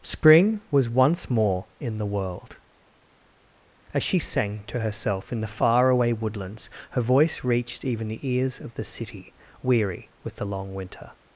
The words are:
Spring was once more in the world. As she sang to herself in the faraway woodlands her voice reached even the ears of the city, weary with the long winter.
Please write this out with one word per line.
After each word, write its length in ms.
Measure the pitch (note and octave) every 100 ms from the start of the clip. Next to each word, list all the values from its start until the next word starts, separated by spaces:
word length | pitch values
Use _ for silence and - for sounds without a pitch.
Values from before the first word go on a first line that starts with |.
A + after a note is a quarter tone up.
Spring 580 | - - D#3 D#3+ G3+ G#3+ -
was 180 | C#3+ A#2
once 400 | A#2 C3+ E3+ -
more 380 | A#2+ G#2 F#2 - _
in 180 | C3 G#2+
the 100 | G#2
world. 500 | G2+ F#2+ F2+ - - _ _ _ _ _ _ _ _ _ _ _ _ -
As 80 | C#3+
she 160 | - F3+
sang 460 | - D3 G2+ G#2+
to 140 | - A#2+
herself 520 | A2 - A#2 F#2+ -
in 100 | A#2
the 120 | G#2+
faraway 580 | - A#2+ A#2+ C3 B2+ A#2+
woodlands 600 | A2 A2 G#2 F#2+ A2 - - -
her 100 | -
voice 420 | A#2 B2+ D#3 -
reached 420 | B2+ A#2+ A#2+ -
even 220 | C3+ A2+ A2
the 200 | G#2+ C#3
ears 320 | B2 C3 -
of 140 | C3+
the 100 | -
city, 520 | - - A2+ F#2+ - _ - -
weary 480 | B2+ A#2+ G2+ F2+ - _
with 140 | - -
the 80 |
long 280 | G2+ G2 G2
winter. 380 | F#2+ F#2+ - - - _